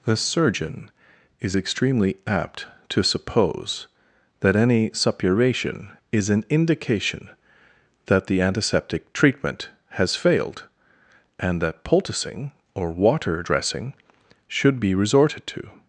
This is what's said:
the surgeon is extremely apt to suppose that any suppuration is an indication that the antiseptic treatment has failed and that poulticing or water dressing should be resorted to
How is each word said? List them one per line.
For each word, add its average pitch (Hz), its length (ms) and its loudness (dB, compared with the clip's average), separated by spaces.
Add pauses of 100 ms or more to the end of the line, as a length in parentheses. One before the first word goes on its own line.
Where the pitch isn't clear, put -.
the 113 140 2
surgeon - 720 -2 (500)
is 95 180 -4
extremely 101 680 0
apt - 420 -4 (220)
to 101 140 0
suppose - 840 -2 (520)
that 98 160 4
any 113 380 4
suppuration 107 1000 0 (200)
is 104 180 0
an 104 200 4
indication 151 800 0 (760)
that 95 220 2
the 95 120 2
antiseptic 92 720 -2
treatment - 580 0 (200)
has - 260 -2
failed 113 520 -2 (720)
and 90 200 -2
that 82 240 -4
poulticing - 680 -4 (220)
or 87 160 -4
water 90 520 2
dressing 85 540 -4 (540)
should 139 320 2
be 98 140 0
resorted 104 540 2
to - 220 -12 (200)